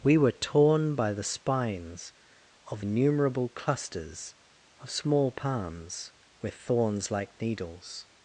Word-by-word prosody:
We 145 +3 +8
were 135 -6 +6
torn 150 +4 +4
by 110 -5 +1
the 105 0 -6
spines 100 -10 -3 0.6
of 105 - -7
innumerable 130 +4 +2
clusters 120 - -5 0.4
of - - -12
small 145 -3 +2
palms 90 - -6 0.3
with - - -5
thorns 110 -5 0
like 100 -2 -5
needles. 95 -6 -6
120 Hz, 115 wpm, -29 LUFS, 100-140 Hz, 0.6 s, We